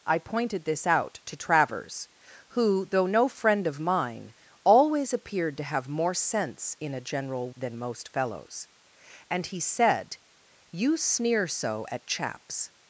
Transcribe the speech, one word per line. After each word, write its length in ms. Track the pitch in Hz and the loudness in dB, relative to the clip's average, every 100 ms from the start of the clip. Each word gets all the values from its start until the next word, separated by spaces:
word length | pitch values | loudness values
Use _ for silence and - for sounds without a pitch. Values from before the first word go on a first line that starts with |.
I 120 | - 165 | 0 -2
pointed 480 | - 220 240 190 | 0 -4 -2 -4
this 220 | 156 156 175 | -4 -2 2
out 340 | 160 - - | 2 2 -10
to 120 | - 147 | -16 -12
Travers, 720 | - 160 143 107 - - - _ - - _ | 4 6 6 0 -8 -14 -14 _ -20 -20 _
who, 360 | 240 226 190 | 0 2 2
though 200 | 185 190 | 2 2
no 220 | 185 220 254 | 4 4 2
friend 400 | - 220 208 170 | 2 2 2 0
of 120 | 143 | -2
mine, 540 | 165 180 123 113 104 - _ _ | 0 0 0 -6 -16 -20 _ _
always 500 | 190 226 302 302 269 | 8 8 8 2 -2
appeared 440 | 247 - 196 165 143 | -4 -4 -2 -2 -4
to 60 | |
have 240 | 139 143 127 | -4 -4 -4
more 280 | 151 170 | -2 0
sense 600 | 180 - 220 151 95 - - | -2 -2 -2 -2 -6 -10 -8
in 140 | 151 | -8
a 80 | 131 | -8
general 500 | 123 143 135 131 127 127 | -4 -6 -4 -4 -6 -6
than 200 | 123 117 | -8 -6
most 320 | 123 117 - | -8 -8 -6
fellows; 560 | 135 127 87 - - - _ _ _ - - - | -4 -4 -6 -12 -16 -16 _ _ _ -20 -20 -6
and 180 | 180 170 | -6 -4
he 120 | 180 | -6
said, 600 | - - 233 120 - - _ _ _ _ _ | -6 2 2 2 -4 -18 _ _ _ _ _
"You 260 | 170 254 320 | -2 0 0
sneer 520 | - - 233 226 175 | -2 0 0 0 0
so 360 | - 127 107 - | -2 -4 -4 -6
at 160 | 123 - | -8 -6
chaps. 640 | - 143 - - - - _ | -4 -4 -6 -12 -10 -10 _